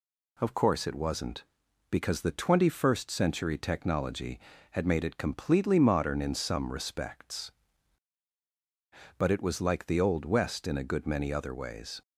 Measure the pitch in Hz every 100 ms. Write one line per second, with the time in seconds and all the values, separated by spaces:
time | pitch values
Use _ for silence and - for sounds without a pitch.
0 | _ _ _ _ 117 - 113 80 - 67
1 | 78 78 60 - - _ _ _ _ 90
2 | - 82 - - - 175 180 - 135 120
3 | - - 87 - 82 76 - 85 92 76
4 | 65 62 62 62 - - _ - 87 82
5 | 80 - 78 - - 175 202 190 123 87
6 | 73 71 69 69 - 82 64 64 - -
7 | 65 - - - - _ _ _ _ _
8 | _ _ _ _ _ _ _ _ _ -
9 | - _ 92 98 92 - 90 87 - 85
10 | 95 82 73 117 87 - 90 71 67 78
11 | 78 73 71 71 69 65 62 57 58 -
12 | _